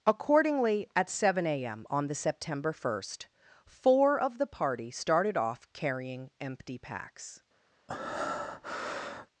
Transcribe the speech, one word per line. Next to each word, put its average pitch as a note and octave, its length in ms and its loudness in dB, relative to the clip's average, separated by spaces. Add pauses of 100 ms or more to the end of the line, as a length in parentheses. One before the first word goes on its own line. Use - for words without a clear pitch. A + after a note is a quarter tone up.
Accordingly B3+ 880 4
at F3+ 140 2
seven F#3 360 2
A C#3 200 0
M A2 240 -8
on C#3+ 180 0
the D3 60 -4
September D3+ 580 -2
first, - 560 -6 (380)
four C4+ 520 4
of C4 200 -2
the C#4 80 0
party A#2+ 440 -2
started F3+ 460 2
off A#2 380 -2
carrying C3 680 -4
empty C3 380 -8
packs. - 680 -12 (2000)